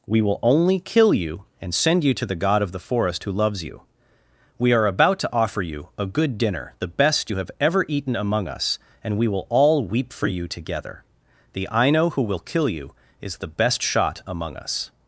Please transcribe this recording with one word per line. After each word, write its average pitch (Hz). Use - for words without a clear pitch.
We 110
will 101
only 170
kill 220
you 90
and 90
send 170
you 139
to -
the 98
god 98
of 95
the 92
forest 104
who 101
loves 101
you. -
We 123
are 113
about 151
to -
offer 113
you 76
a 101
good 127
dinner, 98
the 90
best 143
you 95
have 95
ever 170
eaten 143
among 104
us, -
and 107
we 117
will 98
all 143
weep 117
for -
you 90
together. 80
The 95
Aino 151
who 139
will 101
kill 156
you 73
is -
the 92
best 110
shot 85
among 82
us. -